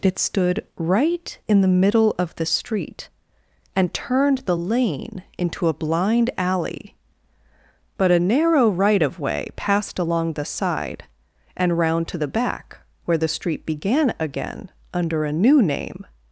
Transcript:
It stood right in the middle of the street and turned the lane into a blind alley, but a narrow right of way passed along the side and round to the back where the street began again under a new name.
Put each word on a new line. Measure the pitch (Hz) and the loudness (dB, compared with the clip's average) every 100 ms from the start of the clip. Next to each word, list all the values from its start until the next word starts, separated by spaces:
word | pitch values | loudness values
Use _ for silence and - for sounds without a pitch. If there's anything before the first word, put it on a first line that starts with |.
It | 190 185 | 0 0
stood | - - 180 180 - - | -4 0 0 0 -6 -6
right | 165 196 311 349 - - - | 0 2 2 -2 -8 -14 2
in | 202 | 4
the | 190 | 6
middle | 180 196 226 220 - | 4 4 4 2 0
of | 175 | -4
the | - | -4
street | 165 - - 214 - - - _ _ _ _ _ _ | -4 -4 -4 -6 -6 -12 -18 _ _ _ _ _ _
and | - 180 | -2 0
turned | - - 254 285 262 | -2 -2 2 2 2
the | - 170 | 0 -2
lane | 175 240 240 143 - - - - | 0 0 0 -2 -6 -10 -12 -4
into | 175 - 170 | -4 0 -2
a | |
blind | 156 151 165 196 233 233 - | 0 -2 0 2 2 0 -2
alley, | 185 185 165 - - _ _ _ _ _ _ _ _ _ _ - | -2 -2 -4 -8 -14 _ _ _ _ _ _ _ _ _ _ -2
but | 185 | 2
a | 175 | 4
narrow | 180 262 330 320 226 | 4 2 4 4 2
right | 175 202 208 | 2 2 2
of | 143 170 | 0 -2
way | 139 73 - - | -4 -2 -6 -6
passed | - 202 - - | -2 0 -2 -4
along | 165 170 165 | -2 0 -2
the | 151 143 | -4 -6
side | - 185 156 69 - - _ _ _ _ - | -4 -2 -2 -6 -10 -16 _ _ _ _ -2
and | 180 170 | 0 2
round | 165 165 165 | 2 0 -2
to | 160 | -4
the | 143 | -2
back | 220 240 - - - _ _ - | -2 -2 -4 -12 -20 _ _ -2
where | 165 | 0
the | 160 | 0
street | - 180 160 - | -2 -4 -4 -4
began | 151 190 277 277 - | -4 0 2 2 0
again | 156 139 - - - _ _ | -4 -4 -8 -8 -14 _ _
under | 175 170 160 | -4 -2 0
a | 151 | -2
new | 156 220 294 | 2 4 6
name. | 180 139 - - - _ _ | 4 0 -6 -12 -18 _ _